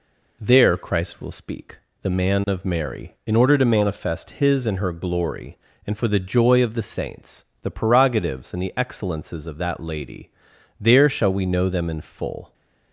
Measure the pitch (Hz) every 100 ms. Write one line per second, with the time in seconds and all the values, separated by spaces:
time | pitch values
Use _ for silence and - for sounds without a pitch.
0 | _ _ _ _ 107 131 110 85 - 85
1 | 87 - 80 - - - - - _ _
2 | 95 92 92 98 101 92 95 85 73 52
3 | 57 _ - 110 127 143 123 110 104 -
4 | 90 82 - - 143 139 120 95 98 85
5 | 90 87 85 53 60 - _ _ - 107
6 | 113 101 92 123 117 127 120 117 104 -
7 | 71 - - - _ _ 98 - 113 120
8 | 135 117 87 65 - 90 92 - 127 -
9 | 92 78 - 82 78 76 87 - 82 78
10 | 64 50 - _ _ _ _ _ 107 127
11 | 143 - 101 95 92 90 92 90 85 80
12 | - - 71 50 - _ _ _ _